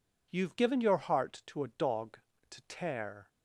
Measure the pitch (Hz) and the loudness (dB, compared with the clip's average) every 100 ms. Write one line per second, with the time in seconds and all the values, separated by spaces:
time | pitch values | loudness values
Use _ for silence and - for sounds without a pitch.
0 | _ _ _ 180 190 - 240 269 226 180 | _ _ _ -4 -2 2 2 4 4 4
1 | - 147 127 - - 156 131 - 147 110 | 4 2 2 -8 -10 -6 -6 -2 -2 -2
2 | 113 - _ _ _ - _ - 175 123 | -6 -16 _ _ _ -20 _ -8 -6 -4
3 | 104 104 101 _ | -8 -10 -20 _